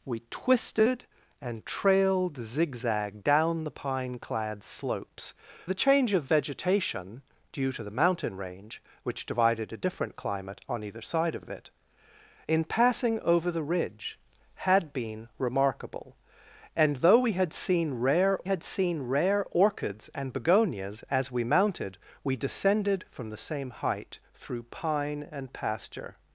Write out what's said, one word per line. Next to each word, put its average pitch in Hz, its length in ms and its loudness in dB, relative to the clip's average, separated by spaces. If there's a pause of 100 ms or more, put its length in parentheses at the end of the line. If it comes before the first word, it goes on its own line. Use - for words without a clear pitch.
We 117 280 -4
twisted 247 720 2 (340)
and 117 260 -8
trailed 190 720 2
zigzag 113 840 -2
down 160 400 2
the 151 80 -4
pine 127 460 -4
clad 110 460 -6
slopes, - 720 -6 (320)
the 185 80 -4
change 269 400 4
of 160 100 2
vegetation 139 1000 0 (300)
(due 135 220 0
to 113 100 -8
the 101 80 -6
mountain 131 460 0
range, 95 440 -10 (220)
which - 220 -6
divided 113 480 2
a 110 40 -10
different 127 380 -2
climate 98 540 -4
on 113 140 -2
either 107 180 -8
side 160 340 0
of 98 100 -8
of 85 100 -16
it) - 200 -10 (760)
in 160 160 4
passing 233 560 2
over 170 320 2
the 165 100 -2
ridge 143 580 -4 (360)
had 185 360 2
been 113 360 -6 (100)
remarkable, 131 800 0 (600)
and 151 220 4
though 175 220 8
we 240 140 2
had 175 200 0
seen 160 460 0
rare 170 440 2
had 190 200 -2
seen 170 440 -2
rare 180 440 2
orchids 156 600 2
and 135 200 -4
begonias 117 760 2
as 131 220 0
we 123 140 0
mounted, 139 540 0 (260)
we 135 100 0
descended 196 720 0
from 110 220 -8
the 110 60 -8
same 139 340 -4
height 110 480 -4 (140)
through 120 320 -8
pine 147 680 -4
and 135 220 -8
pasture. - 640 -6 (180)